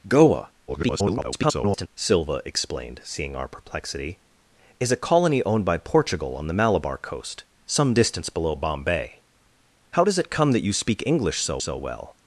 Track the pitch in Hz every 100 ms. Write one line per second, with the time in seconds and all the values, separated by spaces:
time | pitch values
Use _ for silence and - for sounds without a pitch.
0 | - 123 156 73 - _ - 73 - -
1 | 101 - - - 123 71 101 98 - -
2 | - 92 73 69 - - - 71 62 -
3 | - - 71 67 65 - - 78 - 69
4 | 73 - _ _ _ _ _ _ 123 123
5 | - 170 175 135 98 110 92 85 - 156
6 | 147 85 67 65 76 92 113 90 71 67
7 | - 67 - - _ _ - - 139 117
8 | 113 - - - 82 71 78 76 71 82
9 | 58 - _ _ _ _ _ _ _ -
10 | 185 180 - - 147 117 101 98 - 107
11 | - 156 90 - - 67 - 67 65 55
12 | - _